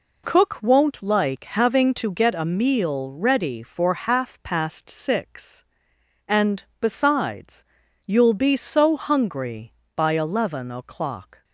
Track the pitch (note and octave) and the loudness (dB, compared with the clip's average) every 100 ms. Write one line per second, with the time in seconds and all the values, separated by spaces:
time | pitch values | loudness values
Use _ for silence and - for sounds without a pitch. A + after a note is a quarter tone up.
0 | _ _ - F4 G4+ - G#3+ C4 D4 - | _ _ 2 2 2 -2 2 4 4 -2
1 | G3 G#3 D3 C3+ - G#3 B3 C4 C4 B3+ | 0 0 0 -4 -6 0 2 4 2 0
2 | A3 F3 A3+ F3 D#3+ F3+ B3+ C4 E3+ C#3 | -4 0 0 0 -2 0 0 0 0 -2
3 | C3+ C#3 A3 C4 D#3 A#2+ A2+ - F3+ F#3 | -6 -2 0 0 0 -6 -10 -2 0 0
4 | - B3 B3+ - - E3+ D#3 - - - | 0 -2 -2 -12 -6 -4 -4 -6 -14 -8
5 | - G#3 - - - - _ _ _ _ | -2 -2 -4 -18 -18 -18 _ _ _ _
6 | _ _ - G#3 G#3+ G3+ _ _ A3+ - | _ _ 0 2 2 -2 _ _ -4 0
7 | C#4+ D4 C#3+ G2+ - - _ _ _ _ | 0 2 -2 -6 -16 -20 _ _ _ _
8 | - G#3+ A#3+ G3+ C4+ C4+ - D4+ D4+ D#4 | 0 4 4 4 2 0 0 2 4 2
9 | - C#4+ A3 C#3 B2+ A2 G#2+ _ _ - | 0 0 0 -4 -8 -8 -14 _ _ 0
10 | D#3 D#3+ D#3 G#3 A3 D3 B2 B2 - - | 0 2 -2 -2 -2 -4 -8 -10 -14 -8
11 | D3+ A2 - - _ | -6 -6 -14 -20 _